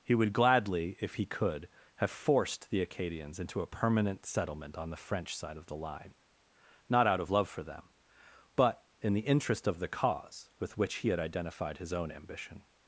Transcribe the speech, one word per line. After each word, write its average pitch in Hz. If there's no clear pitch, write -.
He 123
would 110
gladly, 101
if -
he 104
could, 80
have 101
forced -
the 98
Acadians 85
into 90
a 82
permanent 107
settlement 76
on 82
the 80
French 87
side 78
of 78
the 76
line, 76
not 120
out 95
of 87
love 98
for -
them, 76
but 120
in 104
the 104
interest 143
of 87
the 87
cause -
with -
which 101
he -
had 87
identified 82
his 85
own 85
ambition. -